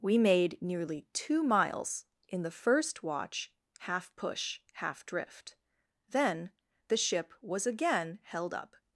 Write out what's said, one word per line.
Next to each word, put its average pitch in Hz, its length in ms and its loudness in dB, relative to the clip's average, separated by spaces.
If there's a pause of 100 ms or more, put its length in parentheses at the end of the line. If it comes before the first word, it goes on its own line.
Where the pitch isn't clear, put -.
We 214 160 4
made 180 420 6
nearly 170 540 -4
two 311 300 0
miles - 600 0 (220)
in 185 140 -4
the 165 100 -4
first 302 520 0
watch - 500 -6 (280)
half 180 340 -6
push, - 460 -6 (120)
half - 320 -6
drift. - 500 -8 (540)
Then 190 420 0 (360)
the 226 100 4
ship 175 420 -2
was 196 280 -4
again 220 560 0
held 170 300 -4
up. - 220 -10 (200)